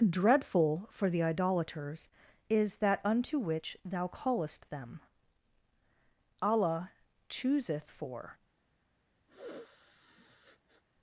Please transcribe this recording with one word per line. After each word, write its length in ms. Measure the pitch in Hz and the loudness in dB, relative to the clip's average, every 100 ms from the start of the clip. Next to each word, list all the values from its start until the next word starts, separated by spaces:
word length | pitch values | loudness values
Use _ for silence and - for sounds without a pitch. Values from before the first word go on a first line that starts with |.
| 220 | 4
Dreadful 760 | 175 202 277 - 180 156 156 214 | 4 6 4 4 2 2 0 -6
for 220 | - 196 | -2 0
the 100 | 170 | 2
idolaters 880 | 165 160 185 180 160 160 147 160 - _ - _ _ | 0 0 0 0 -2 -6 -10 -10 -16 _ -20 _ _
is 300 | 220 214 - | 0 0 0
that 220 | 208 196 | 0 2
unto 320 | 202 233 240 294 | 2 0 0 -2
which 400 | 180 160 - - | 0 -2 -4 -12
thou 220 | 180 180 180 | -8 -4 -4
callest 640 | - 254 240 151 - - | -4 -2 0 -2 -8 -12
them. 280 | 143 120 113 _ _ _ _ _ _ _ _ _ _ _ _ _ _ | -12 -10 -16 _ _ _ _ _ _ _ _ _ _ _ _ _ _
Allah 480 | 202 226 175 165 180 _ _ _ _ | 2 4 2 0 -6 _ _ _ _
chooseth 640 | - 254 285 247 151 - | -4 0 0 0 -4 -6
for 500 | - 135 120 - - _ _ _ _ _ _ _ _ _ - - - - - _ _ _ - - - - _ _ _ _ _ | -12 -10 -10 -12 -18 _ _ _ _ _ _ _ _ _ -16 -14 -14 -16 -20 _ _ _ -20 -20 -20 -20 _ _ _ _ _